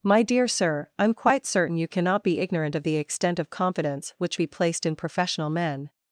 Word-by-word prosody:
My 205 Hz, +3 st, +6 dB
dear 250 Hz, +2 st, +3 dB
sir, 160 Hz, -10 st, 0 dB
I'm 205 Hz, +4 st, +4 dB
quite 265 Hz, +3 st, +3 dB
certain 170 Hz, -4 st, +1 dB
you 165 Hz, 0 st, -1 dB
cannot 185 Hz, +3 st, +1 dB
be 175 Hz, -5 st, +1 dB
ignorant 160 Hz, -5 st, -1 dB
of 160 Hz, -, -2 dB
the 155 Hz, +1 st, -1 dB
extent 175 Hz, +4 st, -1 dB
of 165 Hz, -3 st, -4 dB
confidence 165 Hz, -6 st, -3 dB
which 180 Hz, +1 st, -3 dB
be 175 Hz, -, 0 dB
placed 165 Hz, 0 st, -1 dB
in 160 Hz, -1 st, 0 dB
professional 165 Hz, -1 st, -2 dB
men. 150 Hz, -3 st, -3 dB
170 Hz, 205 wpm, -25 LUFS, 155-185 Hz, -, My